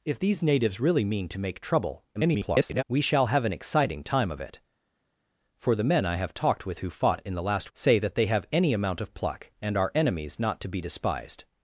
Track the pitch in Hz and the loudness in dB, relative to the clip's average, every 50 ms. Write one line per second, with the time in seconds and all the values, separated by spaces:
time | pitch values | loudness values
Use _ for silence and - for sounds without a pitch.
0 | _ 151 135 - 185 202 208 - 170 156 143 135 117 107 95 104 123 165 180 143 | _ -4 -2 0 0 0 2 2 2 2 4 4 2 2 0 2 0 2 4 4
1 | 107 101 110 101 92 85 - 98 98 95 90 - - - 170 151 95 78 65 - | 2 2 0 -2 -2 -4 -4 -4 -4 -4 -6 -6 -4 0 0 0 0 -2 -6 -8
2 | _ _ _ 107 147 170 151 104 - - 82 - - - - 120 - - 117 143 | _ _ _ 0 2 2 2 0 0 2 2 2 2 2 -2 -2 -2 0 0 0
3 | 143 - 151 139 131 107 131 143 120 110 90 - - - - 156 143 101 78 73 | 2 2 4 4 4 4 2 2 2 0 -2 -2 -2 0 2 2 2 2 -2 -8
4 | 73 - 135 135 117 90 78 69 69 - - - _ _ _ _ _ _ _ _ | -4 -2 0 0 0 0 -4 -6 -8 -12 -12 -20 _ _ _ _ _ _ _ _
5 | _ _ _ _ _ _ _ _ _ _ _ _ - 127 117 104 107 131 175 151 | _ _ _ _ _ _ _ _ _ _ _ _ 0 0 2 2 2 2 2 2
6 | 98 87 87 90 95 87 - - - 147 110 - - 98 87 - 95 90 - - | 2 0 -2 -2 -4 -6 -6 -2 0 0 0 0 -4 -8 -6 -6 -6 -8 -4 0
7 | - 117 82 - _ 101 92 87 87 101 104 95 - - _ - - 147 120 104 | 0 0 0 0 _ -6 -6 -4 -2 -2 -2 -2 -4 -8 _ 0 4 4 4 4
8 | 101 98 - - 113 98 113 104 101 _ - 170 185 156 117 101 101 98 90 82 | 2 0 0 0 0 2 0 -2 -2 _ 0 2 2 2 2 0 0 -2 -2 -4
9 | 107 - _ - - 80 65 - - _ _ _ 107 104 101 98 95 - - 151 | -6 -10 _ -6 -6 -6 -6 -8 -16 _ _ _ -6 -2 0 0 0 0 0 0
10 | 160 135 95 80 76 76 - - 117 110 - - - 95 92 95 80 82 - - | 2 2 0 -2 -4 -6 -4 -2 -2 -4 -4 -4 -8 -6 -6 -6 -2 -2 -4 -2
11 | - - 78 60 58 - - - - _ _ _ | 0 -2 -2 -4 -6 -10 -12 -12 -12 _ _ _